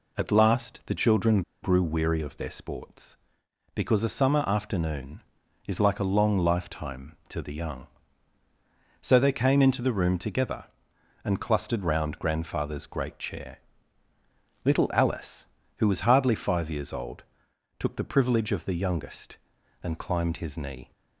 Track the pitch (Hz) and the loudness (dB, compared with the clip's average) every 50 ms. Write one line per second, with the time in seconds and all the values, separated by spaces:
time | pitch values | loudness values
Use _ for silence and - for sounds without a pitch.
0 | _ _ _ - 92 - 107 107 110 110 117 123 - - - - _ - 101 - | _ _ _ -6 -2 2 4 6 6 6 4 2 -2 -8 -10 -14 _ -6 -4 0
1 | - 117 110 107 92 113 110 101 92 _ _ _ - 92 90 92 90 80 78 80 | 2 2 2 4 4 4 2 2 0 _ _ _ 0 2 4 4 4 2 0 0
2 | 80 80 80 80 78 71 - - 64 64 - - - - 73 65 67 _ - - | 2 2 0 0 -2 -6 -6 -8 -8 -6 -6 -8 -8 -8 -8 -8 -10 _ -16 -16
3 | - - - _ _ _ _ _ _ _ _ _ _ _ _ - 98 - 117 101 | -16 -16 -16 _ _ _ _ _ _ _ _ _ _ _ _ -6 0 0 2 2
4 | 110 110 - - 139 135 147 151 - - 101 104 - - - 87 82 80 76 69 | 2 0 0 2 2 2 2 0 0 0 -2 -2 -2 -2 -2 0 0 0 -2 -4
5 | 65 67 78 - _ _ _ _ _ _ _ _ _ - 92 - 104 104 95 - | -6 -10 -12 -16 _ _ _ _ _ _ _ _ _ -6 0 2 2 2 2 0
6 | 101 95 98 104 107 107 104 95 87 85 87 90 - - - - - 69 65 65 | -2 0 2 2 2 4 2 2 2 2 2 0 -2 -8 -12 -10 -10 -10 -10 -10
7 | 67 73 - _ _ _ - 82 73 - 73 78 82 80 69 64 65 - _ _ | -14 -16 -18 _ _ _ -8 -8 -6 -6 -6 -6 -6 -6 -6 -10 -12 -20 _ _
8 | _ _ _ _ _ _ _ _ _ _ _ _ _ _ _ _ _ _ _ _ | _ _ _ _ _ _ _ _ _ _ _ _ _ _ _ _ _ _ _ _
9 | - - 131 123 127 143 139 - 127 131 139 139 135 135 127 - 123 131 113 101 | 2 4 4 4 4 2 0 2 2 2 4 6 4 4 2 2 -2 -2 0 2
10 | 90 90 92 87 - 107 95 131 131 127 123 - - _ _ _ _ _ _ _ | 2 2 2 0 -2 -4 -2 -2 -2 -2 -4 -10 -10 _ _ _ _ _ _ _
11 | _ _ _ _ _ 107 98 - - - 113 107 - - 120 107 95 85 78 80 | _ _ _ _ _ -2 -2 -2 2 0 0 0 2 -2 -2 -2 0 0 0 2
12 | 78 78 78 - - 82 80 80 82 - - 78 73 73 76 71 - - - 80 | 0 -2 -4 -2 -2 -2 0 0 -4 -4 -4 -4 -4 -4 -6 -8 -8 -8 -6 -6
13 | 71 78 - _ - - - - - 65 67 _ _ _ _ _ _ _ _ _ | -6 -6 -8 _ -12 -10 -10 -12 -12 -14 -16 _ _ _ _ _ _ _ _ _
14 | _ _ _ _ _ _ _ _ _ _ _ _ _ 135 147 - 143 - - 107 | _ _ _ _ _ _ _ _ _ _ _ _ _ 2 4 4 2 2 4 2
15 | 131 123 - - - - - - - _ _ _ _ _ _ _ 110 104 98 - | 2 2 0 -4 -8 -8 -10 -10 -12 _ _ _ _ _ _ _ 2 2 2 2
16 | - 117 127 135 131 127 113 - - - 92 87 82 78 80 73 69 - 73 64 | 4 4 4 4 4 2 0 0 0 0 0 0 0 -2 -4 -6 -6 -6 -6 -6
17 | 62 60 62 - - _ _ _ _ _ _ _ _ _ _ _ - 127 - - | -6 -8 -10 -14 -16 _ _ _ _ _ _ _ _ _ _ _ -4 -4 -2 -4
18 | - - - 139 123 127 123 113 113 - 104 87 - - 90 85 95 92 90 80 | -8 0 2 2 2 4 2 0 2 0 -2 -2 -2 -2 -2 0 0 0 0 -2
19 | - - - - - - - _ _ _ _ _ _ _ _ _ - 87 80 - | -4 -6 -12 -12 -12 -14 -16 _ _ _ _ _ _ _ _ _ -6 -6 -6 -6
20 | - - 90 87 85 85 80 - 85 78 - 78 71 69 67 64 - _ _ _ | -4 -4 -2 0 0 0 -2 -2 -6 -6 -6 -6 -8 -8 -8 -10 -14 _ _ _
21 | _ _ _ _ | _ _ _ _